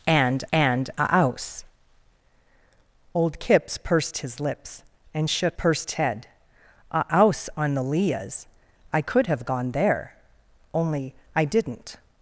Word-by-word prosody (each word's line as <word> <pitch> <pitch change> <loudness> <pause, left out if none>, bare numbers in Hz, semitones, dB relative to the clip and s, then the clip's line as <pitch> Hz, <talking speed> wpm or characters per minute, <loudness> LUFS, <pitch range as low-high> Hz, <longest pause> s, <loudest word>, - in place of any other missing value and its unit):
And 135 -5 +4
and 130 -5 +3
a - - +1
'ouse" - - +1 1.5
Old 165 -2 0
Kipps - - +3
pursed 165 -1 0
his 125 -3 -9
lips 145 -1 -6 0.3
and 155 0 -1
shook 170 +3 0
pursed 165 -4 0
head. - - -2 0.6
"A - - +1
'ouse 200 +1 +5
on 150 -2 0
the 130 - -1
Leas. 155 +4 -2 0.5
I 155 - +3
could 255 - +2
have 140 -7 -2
gone 125 -1 -3
there. - - 0 0.6
Only 150 -5 -2 0.2
I 160 - +4
didn't. 225 +9 -2
155 Hz, 130 wpm, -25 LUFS, 135-165 Hz, 1.5 s, ouse